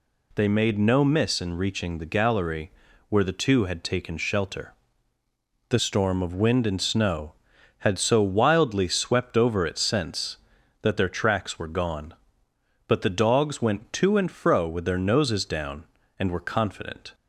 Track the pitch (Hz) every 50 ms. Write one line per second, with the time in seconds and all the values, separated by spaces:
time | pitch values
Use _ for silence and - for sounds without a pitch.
0 | _ _ _ _ _ _ - - 104 104 104 107 110 113 107 101 104 110 123 139
1 | 143 139 147 160 117 - - - 90 87 85 85 95 98 - - - 87 85 78
2 | 82 80 - 104 110 117 117 101 87 82 80 80 78 - _ _ _ _ - _
3 | _ _ 107 101 95 90 90 - - - 135 127 101 90 90 80 - - 95 90
4 | - - 82 80 - - - 104 98 95 - 71 - - _ _ _ _ _ _
5 | _ _ _ _ _ _ _ _ _ _ _ _ _ _ - 117 - - - 107
6 | 98 92 92 92 92 85 90 92 107 113 120 127 117 107 95 92 - - - 110
7 | 110 98 85 78 78 76 - _ _ _ _ _ - _ _ _ - 110 98 90
8 | - - 120 110 104 98 92 104 120 147 160 165 156 120 104 98 92 87 - -
9 | - - 123 123 - - - 113 117 123 110 98 85 76 - - - - - 104
10 | 82 78 - - - - - _ _ _ _ _ _ _ _ _ - 110 101 -
11 | 98 90 - - - 110 104 95 - - - - 85 80 82 90 87 85 80 73
12 | 76 80 - _ _ _ _ _ _ _ _ _ _ _ _ _ _ - 117 -
13 | - 110 92 92 110 110 123 139 151 151 139 - 120 110 101 98 - _ - -
14 | 180 190 208 208 190 170 - - - 170 147 101 85 82 80 87 85 92 92 90
15 | 92 95 113 147 156 120 110 98 - - 85 78 76 71 71 76 80 _ _ _
16 | _ _ _ _ 98 92 87 85 - - - 113 110 98 - - - - - -
17 | _ - - _ _